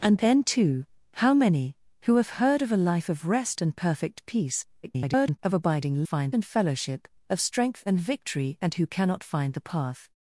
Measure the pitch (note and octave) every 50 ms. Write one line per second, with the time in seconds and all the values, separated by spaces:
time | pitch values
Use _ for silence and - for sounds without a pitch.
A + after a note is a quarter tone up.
0 | - G#3+ G#3+ F#3+ A3+ A3+ B3+ C#4 C4 - - B3+ G#3 D3+ C3+ B2+ C3+ _ - -
1 | _ _ _ - A3+ C4 C#4 F3+ - G#3 E3 C#3+ C3 C3+ C#3+ _ _ - _ _
2 | - - A#3 A#3+ A#3 - - - A#3 C4+ C#4+ C#4+ C#4+ A3+ A3+ G3 F3+ F3 F3 E3+
3 | E3 - E3 D3 D#3+ E3 G#3 C4 B3 - - - F3+ D#3+ D3+ - - F3 D#3 -
4 | - - - - _ - - A#3 E3 C3 - - - - - - - - - B2+
5 | B2 C3+ B3 C4 C#4 C#4 C#3+ _ - F#3+ F#3+ F3 - E3+ D#3 D3 C3+ C#3+ C#3 C#3+
6 | D#3 - - D3 C#3 C#3 C4 A#3 G3+ - - A3+ G3 D#3+ C3+ - - - C3 -
7 | _ - _ - _ _ F#3+ F3+ - - - B3 B3 B3+ A#3+ - - G3+ F#3+ F3+
8 | E3+ G#3 C#4+ - _ - - C#3+ C3+ C3+ C#3+ _ F#3 F3 - - E3 - - F3+
9 | F#3+ F#3 F#3 - - - - D3+ C#3 C3+ C3+ - _ - - E3 C3+ B2+ B2 -
10 | - _ _ _ _